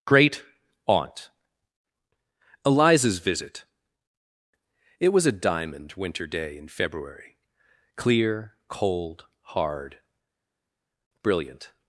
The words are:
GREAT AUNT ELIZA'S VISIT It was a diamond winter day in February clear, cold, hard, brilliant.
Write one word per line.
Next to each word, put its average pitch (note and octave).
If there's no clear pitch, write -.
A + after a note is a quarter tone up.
GREAT C#3+
AUNT E2+
ELIZA'S C#3
VISIT E2+
It F3+
was F#3
a C3+
diamond E2
winter F2
day D#2
in D2+
February D2+
clear, A2
cold, F2
hard, D2
brilliant. D#2+